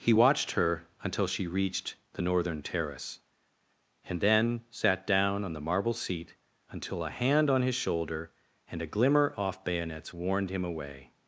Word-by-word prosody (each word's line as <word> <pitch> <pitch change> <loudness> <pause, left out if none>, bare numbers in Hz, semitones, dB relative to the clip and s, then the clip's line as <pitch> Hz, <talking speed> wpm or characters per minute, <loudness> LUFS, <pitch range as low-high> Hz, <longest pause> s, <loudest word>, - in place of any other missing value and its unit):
He 115 - +6
watched 125 +6 +6
her 85 0 +1 0.2
until - - 0
she 90 - -2
reached 95 +1 -2 0.2
the - - -4
northern 90 -3 0
terrace, 75 -4 -4 0.8
and 85 - -4
then 110 +3 +4
sat 95 -5 +1
down 100 +1 +3
on 90 -4 -4
the 75 0 -7
marble 100 +7 +1
seat 90 -7 -5 0.3
until - - -5
a - - -3
hand 145 +4 +3
on 130 -1 +4
his 130 0 +1
shoulder 85 -8 -2 0.4
and 85 - -5
a 80 - -8
glimmer 140 +6 +4
off 95 -1 -3
bayonets 85 -2 -4
warned 95 +2 -1
him 95 -1 -2
away. 70 -6 -7
95 Hz, 165 wpm, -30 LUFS, 85-115 Hz, 0.8 s, He